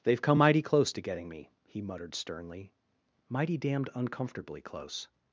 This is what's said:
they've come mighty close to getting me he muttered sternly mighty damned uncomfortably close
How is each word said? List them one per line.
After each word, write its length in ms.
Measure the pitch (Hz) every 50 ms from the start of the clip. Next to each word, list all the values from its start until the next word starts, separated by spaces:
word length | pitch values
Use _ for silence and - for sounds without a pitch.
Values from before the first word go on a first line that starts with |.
| _
they've 180 | 120 123 120
come 180 | - 147 147
mighty 240 | 151 147 151 151 156
close 320 | 151 - - 147 135 - -
to 80 | 107
getting 260 | 95 101 92 87 87
me 220 | 85 80 78 71 _ _ _ _
he 140 | _ _ 107
muttered 340 | 104 95 92 85 87 82 -
sternly 560 | - - - 82 82 87 85 85 95 98 95 _ _ _ _ _ _ _ _ _ _ _
mighty 300 | _ 123 131 156 165 170
damned 320 | 139 139 143 139 139 135 - -
uncomfortably 680 | 127 123 123 - - 131 120 - - - - 76 71
close 480 | - - - 78 71 73 - - - _ _ _ _ _